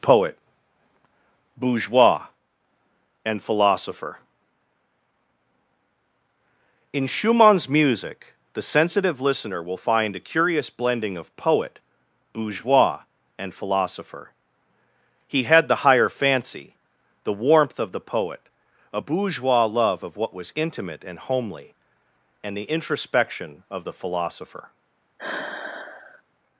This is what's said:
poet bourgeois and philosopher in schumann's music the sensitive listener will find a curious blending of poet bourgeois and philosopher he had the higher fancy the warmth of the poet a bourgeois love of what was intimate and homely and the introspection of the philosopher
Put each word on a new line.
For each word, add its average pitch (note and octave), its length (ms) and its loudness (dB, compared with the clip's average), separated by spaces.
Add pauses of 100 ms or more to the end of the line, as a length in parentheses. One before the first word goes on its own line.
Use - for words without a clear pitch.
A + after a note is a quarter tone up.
poet G2+ 380 4 (1160)
bourgeois A2+ 720 4 (960)
and A2 160 -4
philosopher G2 760 0 (2750)
in C#3 140 -2
schumann's G#3+ 640 4
music C3 640 0 (200)
the G#2+ 100 -6
sensitive E3 580 0
listener A#2 420 -2
will F2+ 140 -6
find A2 380 0
a F2 120 -12
curious E3 420 -2
blending A#2+ 460 -4
of E2 220 -12
poet C3+ 420 -2 (540)
bourgeois A2+ 680 0 (340)
and F#2+ 160 -10
philosopher F#2+ 800 -4 (920)
he C3 180 -2
had D3+ 260 4
the B2 180 2
higher B2 220 6
fancy C3 680 -4 (480)
the A2 80 -4
warmth C#3 480 2
of G2 140 -4
the F#2+ 80 -6
poet F#2+ 400 -6 (500)
a G#2+ 80 -4
bourgeois C3 680 0
love G#2+ 380 0
of F2+ 140 -10
what G#2+ 160 -4
was F2+ 220 -10
intimate G#2+ 500 -6
and F2+ 140 -12
homely G#2+ 560 -6 (680)
and G2+ 140 -8
the G#2 140 -8
introspection A#2+ 1000 -4
of F#2 160 -8
the E2+ 100 -10
philosopher - 760 -8 (1900)